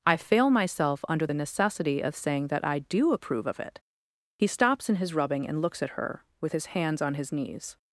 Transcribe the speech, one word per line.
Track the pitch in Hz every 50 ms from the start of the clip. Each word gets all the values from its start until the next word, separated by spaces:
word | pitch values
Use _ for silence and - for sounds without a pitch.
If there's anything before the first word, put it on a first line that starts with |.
| _
I | 170 165
fail | 160 - - 214 226 254 277
myself | 262 226 190 180 - - 160 143 143 143 -
under | - 160 156 160
the | 147 147
necessity | 147 147 - - - 196 208 - - 170 151 139 143
of | - 151 151
saying | - - 151 143 139 143 143
that | 147 143 -
I | 151 147 143
do | 143 _ 175 202 285 339 277
approve | - - - 139 113 104
of | 117 - -
it." | - - _ - _ _ _ _ _ _ _ _ _ _ _
He | _ 208
stops | 196 - - 247 240 277 262 - -
in | 214
his | 175 185 175 165
rubbing | 156 143 139 143 139 139
and | - 151 156
looks | 160 170 - - 143
at | -
her, | - - - - - - _ _ _ _
with | - 156 -
his | 156 -
hands | - - 180 165 156 156 151
on | 147 143 143
his | 147 139 - 160
knees. | 147 131 - - 104 - - - _ _ _